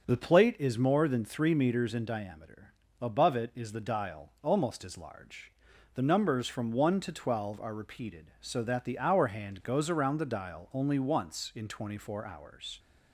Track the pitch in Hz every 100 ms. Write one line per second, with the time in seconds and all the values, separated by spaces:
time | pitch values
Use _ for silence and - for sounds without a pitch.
0 | - 120 - 170 233 240 135 110 127 143
1 | 160 127 104 - 156 156 127 117 120 117
2 | 113 110 95 80 82 - - _ _ _
3 | 120 110 170 123 117 123 113 113 107 107
4 | 98 76 71 _ - 202 123 - 92 90
5 | 80 - - - - _ - - _ -
6 | 135 190 196 127 120 - 117 117 156 190
7 | 180 160 - 113 104 104 113 107 104 -
8 | 113 82 78 _ - 127 113 123 123 -
9 | 143 190 131 107 101 98 - 135 156 165
10 | 135 151 151 110 92 82 95 131 139 143
11 | 131 151 85 - - - 107 - 104 104
12 | - 104 110 80 71 - - - _ _
13 | _